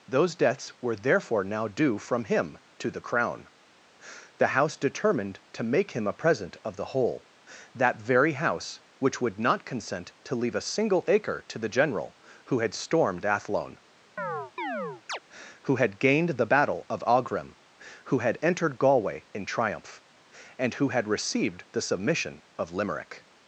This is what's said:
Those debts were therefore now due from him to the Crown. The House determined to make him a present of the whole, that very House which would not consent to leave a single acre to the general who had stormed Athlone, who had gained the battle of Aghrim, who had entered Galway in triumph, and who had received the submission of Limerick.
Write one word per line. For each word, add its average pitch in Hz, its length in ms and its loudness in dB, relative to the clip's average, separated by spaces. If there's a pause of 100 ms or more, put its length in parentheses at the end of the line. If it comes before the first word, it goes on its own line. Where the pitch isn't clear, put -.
Those 151 280 2
debts 123 460 0
were 120 140 0
therefore 117 480 2
now 107 240 -4
due 107 320 2
from 120 260 -2
him 104 320 0 (220)
to 120 100 -2
the - 160 -8
Crown. 117 440 -2 (880)
The 120 180 6
House 147 180 2
determined 127 680 0 (120)
to - 100 -6
make 147 280 0
him 110 160 -2
a 98 60 -2
present 127 520 0
of 107 100 -6
the - 140 -6
whole, 113 380 0 (480)
that 120 260 2
very 127 320 4
House 120 480 -4 (160)
which - 240 0
would 107 180 0
not 127 240 2
consent 104 500 -8 (100)
to - 120 -4
leave 117 200 0
a 98 120 -2
single 196 400 0
acre 160 420 2
to 123 100 -10
the 110 100 -4
general 113 480 2 (300)
who 135 100 2
had 113 160 0
stormed 101 540 0
Athlone, 98 520 -2 (1800)
who 143 120 0
had 113 240 0
gained 143 400 2
the 117 80 2
battle 113 460 2
of 107 160 -4
Aghrim, 107 500 0 (520)
who 131 100 2
had 113 240 0
entered 160 340 0
Galway 104 560 2
in 98 140 -8
triumph, - 560 -4 (560)
and 123 160 0
who 139 140 2
had 117 180 0
received 107 680 -2
the 113 80 -2
submission 98 640 -2 (160)
of 95 120 -4
Limerick. 87 560 -6 (200)